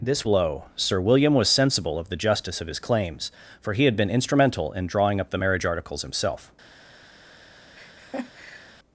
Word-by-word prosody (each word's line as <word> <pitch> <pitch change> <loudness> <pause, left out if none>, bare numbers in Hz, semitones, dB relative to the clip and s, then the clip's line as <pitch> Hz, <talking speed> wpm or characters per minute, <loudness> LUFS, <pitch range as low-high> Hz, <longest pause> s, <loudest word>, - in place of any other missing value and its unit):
This 140 +2 -1
blow, 100 -4 0
Sir 95 -2 0
William 135 +8 +5
was 115 -8 +4
sensible 135 - +3
of 85 - -11
the 90 - -6
justice 80 - -2
of - - -10
his - - -7
claims, - - -3 0.3
for - - -5
he 140 - +2
had 135 -5 +5
been 105 -2 0
instrumental 130 +1 +1
in 90 -2 -6
drawing 100 +2 0
up 95 - -6
the - - -2
marriage 95 -2 0
articles 85 -1 -4
himself. - - -5
105 Hz, 160 wpm, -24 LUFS, 95-135 Hz, 0.3 s, William